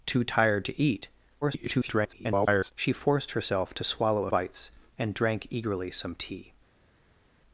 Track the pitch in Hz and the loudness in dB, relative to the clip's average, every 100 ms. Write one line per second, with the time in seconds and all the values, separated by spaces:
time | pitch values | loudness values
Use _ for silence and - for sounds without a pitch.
0 | - 127 120 - 113 104 - - 147 101 | 0 0 2 4 4 4 -2 0 0 0
1 | - _ _ _ 143 - - 127 - 110 | -6 _ _ _ -4 -4 -2 0 2 2
2 | 104 - 113 101 104 101 - - - - | 0 -2 0 2 4 4 2 -2 -2 0
3 | - 143 - 113 - 98 90 - - - | 2 0 0 -4 -2 -2 -2 -2 -4 0
4 | 113 104 95 98 92 - - - - - | 2 2 2 0 -2 -8 -14 -16 -20 -6
5 | 117 101 113 110 - 123 110 95 92 - | -4 0 0 0 -6 -6 -4 -4 -4 -6
6 | 92 85 - 92 - _ _ _ _ _ | -8 -8 -8 -10 -14 _ _ _ _ _
7 | _ _ _ _ _ | _ _ _ _ _